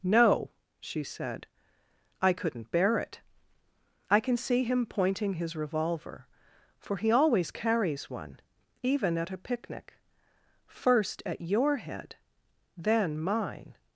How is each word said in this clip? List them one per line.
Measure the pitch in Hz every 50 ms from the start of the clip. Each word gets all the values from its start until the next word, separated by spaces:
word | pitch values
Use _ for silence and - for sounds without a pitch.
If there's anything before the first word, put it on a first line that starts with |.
| -
No," | 180 202 233 240 214 147 - - - _ _ _ _ _ _
she | - - - 151 143
said," | - - - 151 127 113 - - _ _ _ _ _ _ _ _ _ _ _ _ _ _ _
I | - 190 180
couldn't | - - 165 - 117 113 _
bear | - 170 185 208 233 170
it. | - - - - - _ _ - _ _ _ _ _ _ _ _ _ _ _ _ _ _
I | 196 220
can | 220 254 240
see | 233 - - 247 247 254
him | 220 254 254 240
pointing | 233 - 208 185 190 196 - 214 196 190
his | 160 170 165 160
revolver | 156 151 143 160 156 156 170 170 156 - - - - - _ _ _ _ _ _ _ _ _ _ _
for | - - 202
he | 180 202 220
always | 226 254 302 320 254 185 170 -
carries | - - - 226 233 233 214 170 143 139 - -
one, | 127 104 78 73 69 - _ _ _ _ _ _ _ _
even | - 254 277 277 233 175 165
at | 165 165 175
a | 190
picnic | 185 _ - 247 240 - - - - - - - _ _ _ _ _ _ _ _ _ _ _ _ _ _
first | _ - - - 254 247 226 202 - - - -
at | 196 160 -
your | 170 165 196 226 269 294 294
head, | 240 175 147 104 98 - - - _ _ _ _ _ _ _ _ _ _ _ _
then | 175 165 208 220 226 202 160 151 156
mine | 156 180 208 226 202 143 104 - 110 113 117 _ _ _ _